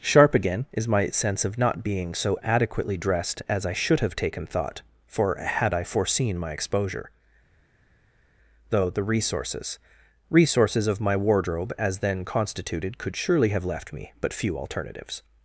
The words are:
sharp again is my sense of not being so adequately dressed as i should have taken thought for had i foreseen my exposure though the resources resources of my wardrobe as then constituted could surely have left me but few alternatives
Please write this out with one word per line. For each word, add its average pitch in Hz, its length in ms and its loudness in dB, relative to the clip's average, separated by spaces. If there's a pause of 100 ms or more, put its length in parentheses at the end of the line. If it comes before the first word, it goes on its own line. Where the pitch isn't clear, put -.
sharp 147 300 8
again 95 400 0
is 110 140 -2
my 104 220 2
sense - 360 -2
of 107 140 -4
not 123 240 0
being 92 320 -2
so 98 260 0
adequately 113 560 0
dressed 87 500 -2
as 95 200 -2
i 87 60 -4
should - 260 2
have 107 160 0
taken - 320 -4
thought - 340 -4 (240)
for 98 300 0
had - 380 -2
i 87 100 -2
foreseen 101 560 0
my 80 140 -6
exposure - 580 -4 (1600)
though 98 180 2
the 101 140 -2
resources 98 760 -2 (520)
resources 120 580 6
of 101 140 0
my 101 160 2
wardrobe 98 600 2
as 95 200 -2
then 95 260 -2
constituted 95 720 -4
could - 220 -6
surely 143 320 4
have 95 160 -2
left 80 260 -6
me - 300 -12
but - 100 -2
few 85 260 -4
alternatives - 640 -8 (220)